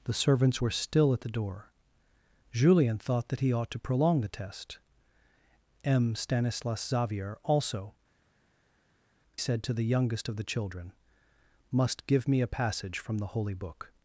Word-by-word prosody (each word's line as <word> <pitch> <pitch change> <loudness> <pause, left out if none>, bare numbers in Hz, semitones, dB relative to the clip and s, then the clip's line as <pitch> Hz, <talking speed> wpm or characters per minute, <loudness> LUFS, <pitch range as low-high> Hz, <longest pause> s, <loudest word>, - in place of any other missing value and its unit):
The 120 - -2
servants 130 -1 +4
were 120 -2 +1
still 150 +2 +4
at 120 - -2
the 120 - -8
door. 105 -3 -6 0.8
Julien 135 - +6
thought 120 +2 -2
that 135 -1 -4
he 130 -2 +3
ought 115 -1 -1
to 125 - -6
prolong 140 +6 +3
the 105 - -4
test," 95 +1 -11 1.0
M. 125 -5 +2
Stanislas 120 -1 -2
Xavier 110 -5 -2
also," 145 - 0 1.4
said 115 -2 -1
to 125 - -2
the 115 0 -2
youngest 120 -1 0
of 110 - -6
the 110 - -4
children," 95 -4 -6 0.8
must 125 -1 0
give 140 -3 +3
me 135 -1 +4
a 125 - +1
passage 105 -7 -3
from 110 - -5
the 105 0 -6
holy 105 -3 -2
book." 90 -4 -12
120 Hz, 155 wpm, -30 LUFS, 105-130 Hz, 1.4 s, Julien